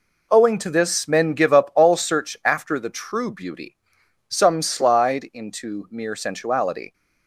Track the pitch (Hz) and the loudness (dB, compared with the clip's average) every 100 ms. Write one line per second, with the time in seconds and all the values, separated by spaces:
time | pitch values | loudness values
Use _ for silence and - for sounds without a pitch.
0 | _ _ _ 226 233 214 185 156 175 - | _ _ _ 4 4 0 -2 -2 0 -4
1 | - 156 160 147 156 143 139 - 165 170 | 0 0 0 0 4 4 4 4 4 4
2 | - 156 - - 120 156 - 147 110 - | 0 -4 -4 -2 -2 -2 -4 -6 -6 -12
3 | - 220 240 95 90 82 65 _ _ _ | -10 -8 -8 -8 -12 -12 -16 _ _ _
4 | _ _ _ - 185 165 156 - 131 117 | _ _ _ 2 2 2 -6 0 4 4
5 | 123 135 - 120 107 - 117 104 - 117 | 2 -2 -8 -14 -14 -12 -10 -12 -12 -12
6 | 110 107 - 92 113 127 95 82 52 _ | -10 -8 -8 -8 -4 -2 -2 -6 -14 _
7 | _ _ | _ _